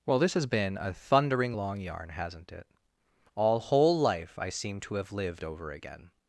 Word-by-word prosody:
Well, 130 -2 +3
this 175 +1 +4
has 180 -5 +1
been 100 -6 0
a 95 -1 -5
thundering 130 - +3
long 100 -1 -4
yarn, 85 -2 -9
hasn't 85 +1 -9
it? - - -15 0.7
All 110 +2 +3
whole 145 +8 +5
life 85 - 0
I 95 -1 -4
seem 100 +1 -6
to 105 - -7
have 100 0 -5
lived 95 -5 -5
over 80 -1 -9
again. 85 +4 -15
100 Hz, 190 wpm, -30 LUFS, 85-125 Hz, 0.7 s, whole